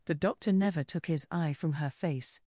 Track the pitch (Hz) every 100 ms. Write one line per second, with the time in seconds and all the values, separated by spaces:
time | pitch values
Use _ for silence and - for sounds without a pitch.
0 | - 156 190 - 220 190 202 165 135 170
1 | - 156 - 170 160 143 160 147 147 -
2 | 175 135 - - _ _